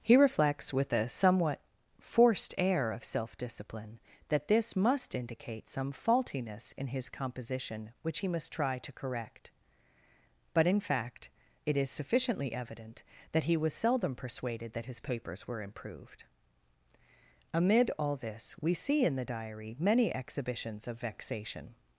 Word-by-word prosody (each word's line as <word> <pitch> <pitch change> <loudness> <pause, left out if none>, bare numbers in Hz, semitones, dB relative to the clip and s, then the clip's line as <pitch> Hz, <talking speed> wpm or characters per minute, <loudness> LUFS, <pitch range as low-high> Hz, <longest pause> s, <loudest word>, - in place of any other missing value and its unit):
He 235 +3 +8
reflects, 155 - +4
with 135 +1 0
a 110 +3 +1
somewhat 180 0 +5 0.4
forced 235 -3 +5
air 180 -11 +1
of 115 - -7
self 115 - 0
discipline, 110 -2 -5 0.3
that 150 -1 0
this 220 +1 +3
must 245 +8 +2
indicate 115 -2 -8
some 135 +1 -3
faultiness 135 - -1
in 135 - -6
his 130 0 0
composition 125 -4 -5
which 160 -1 -2
he 195 - -2
must 170 -3 -1
try 135 -4 -1
to - - -7
correct; 120 -4 -8 1.0
but 160 -1 +6
in 190 +4 +4
fact 125 - -4 0.4
it 150 -1 +1
is 135 -1 +3
sufficiently 200 - +2
evident 115 -1 -9 0.3
that 160 0 +2
he 165 +2 +2
was 155 -1 0
seldom 230 - +2
persuaded 120 -2 -5
that 115 0 -6
his 125 -2 -4
papers 115 - -6
were 115 -3 -6
improved. 100 0 -13 1.3
Amid 205 +9 +4
all 145 -1 -1
this 115 -4 -1
we 165 +3 +2
see 280 - +3
in 140 - +2
the 130 -1 -4
Diary 110 -1 -8
many 215 - +3
exhibitions 125 -4 -4
of 115 -1 -6
vexation. 110 -2 -4
130 Hz, 145 wpm, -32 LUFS, 115-175 Hz, 1.3 s, He